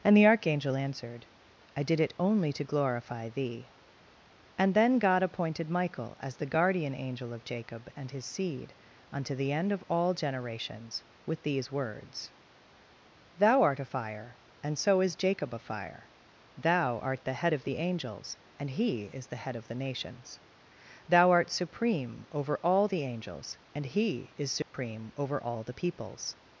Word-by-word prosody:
and 205 Hz, 0 st, +10 dB
the 210 Hz, -, +11 dB
archangel 155 Hz, -, +5 dB
answered, 130 Hz, -4 st, -5 dB, 0.5 s
"I 145 Hz, -, 0 dB
did 160 Hz, +3 st, +2 dB
it 160 Hz, -, +3 dB
only 185 Hz, -3 st, +3 dB
to 145 Hz, -, -3 dB
glorify 120 Hz, -5 st, -1 dB
Thee," 120 Hz, 0 st, -5 dB, 0.9 s
and 190 Hz, 0 st, +4 dB
then 235 Hz, +5 st, +7 dB
God 185 Hz, -4 st, +5 dB
appointed 165 Hz, -3 st, -1 dB
Michael 170 Hz, -9 st, -2 dB
as 135 Hz, -2 st, -7 dB
the -, -, -3 dB
guardian 160 Hz, -1 st, +2 dB
angel 125 Hz, -2 st, -6 dB
of 115 Hz, -1 st, -10 dB
Jacob 115 Hz, -1 st, -8 dB
and 135 Hz, -3 st, -9 dB
his 135 Hz, -3 st, -8 dB
seed 180 Hz, -9 st, -4 dB, 0.4 s
unto 140 Hz, 0 st, -3 dB
the 135 Hz, +1 st, -1 dB
end 165 Hz, +7 st, +1 dB
of 195 Hz, -2 st, -1 dB
all 170 Hz, +2 st, +3 dB
generations, 120 Hz, -6 st, -5 dB, 0.2 s
with 160 Hz, 0 st, -3 dB
these 140 Hz, -2 st, -1 dB
words: 135 Hz, -6 st, -6 dB, 1.1 s
"Thou 220 Hz, +8 st, +7 dB
art 140 Hz, -, +4 dB
a 140 Hz, -, -4 dB
fire, 120 Hz, -2 st, -7 dB, 0.2 s
and 150 Hz, 0 st, -2 dB
so 195 Hz, -2 st, +5 dB
is 185 Hz, -3 st, +2 dB
Jacob 185 Hz, -9 st, 0 dB
a 115 Hz, -, -5 dB
fire; -, -, -9 dB, 0.5 s
thou 165 Hz, -8 st, +3 dB
art 130 Hz, +1 st, -3 dB
the 130 Hz, -, -1 dB
head 170 Hz, +6 st, +1 dB
of 140 Hz, -5 st, -2 dB
the 135 Hz, -2 st, -2 dB
angels, 170 Hz, -5 st, -3 dB, 0.2 s
and 140 Hz, -1 st, -5 dB
he 145 Hz, -, 0 dB
is 130 Hz, +4 st, -10 dB
the 125 Hz, -, -8 dB
head 130 Hz, -3 st, -5 dB
of 115 Hz, 0 st, -11 dB
the 115 Hz, -, -7 dB
nations; 125 Hz, -1 st, -6 dB, 0.7 s
thou 175 Hz, 0 st, +9 dB
art 175 Hz, -1 st, +6 dB
supreme 175 Hz, -, -1 dB
over 145 Hz, -1 st, -1 dB
all 190 Hz, +4 st, +5 dB
the 185 Hz, -7 st, -1 dB
angels, 120 Hz, -4 st, -7 dB, 0.2 s
and 145 Hz, -2 st, -4 dB
he 200 Hz, -, -1 dB
is 140 Hz, -2 st, -1 dB
supreme 110 Hz, -7 st, -5 dB
over 145 Hz, 0 st, -2 dB
all 120 Hz, -2 st, -4 dB
the 125 Hz, +2 st, -9 dB
peoples. 175 Hz, +3 st, -5 dB
140 Hz, 165 wpm, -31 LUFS, 125-175 Hz, 1.1 s, the